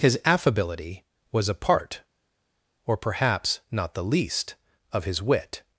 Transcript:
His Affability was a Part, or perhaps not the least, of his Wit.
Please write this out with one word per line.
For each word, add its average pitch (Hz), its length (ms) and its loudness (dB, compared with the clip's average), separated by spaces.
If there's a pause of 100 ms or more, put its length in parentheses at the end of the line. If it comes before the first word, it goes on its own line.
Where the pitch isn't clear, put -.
His 131 240 4
Affability 95 760 0 (280)
was 107 160 0
a 101 60 -2
Part, - 480 0 (840)
or 113 100 2
perhaps 107 640 0 (140)
not 98 220 -4
the 90 100 -4
least, 117 500 -2 (380)
of 104 100 -2
his 92 180 -4
Wit. 110 440 -2 (140)